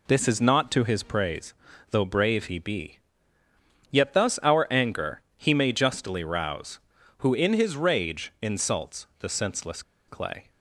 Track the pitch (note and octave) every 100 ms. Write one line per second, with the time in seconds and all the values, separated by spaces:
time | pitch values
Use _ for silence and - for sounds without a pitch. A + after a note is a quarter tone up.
0 | - C3 - A2 A#2+ C#3 - C3+ A#2 G#2+
1 | - G#2+ F#2 D#2 - _ - - _ A2
2 | F#2 G2+ G#2+ A2 - F2 G2+ G#2 D2+ -
3 | _ _ _ _ _ _ _ _ _ C#3
4 | C#3 F#3 A#3 - D3+ D#3 - B2+ A#2+ -
5 | D2+ B1+ _ _ - D3 C3+ A#2+ C3+ -
6 | G2+ F#2 D#2+ E2+ D2+ D2 - - _ _
7 | _ _ C3 B2 F3 A3 A3 C#3+ F3 C3+
8 | E2+ D2+ - _ G#2+ G2+ - F#2+ D2 -
9 | - _ - - G2+ - E2 E2 - _
10 | _ - F2+ - _ _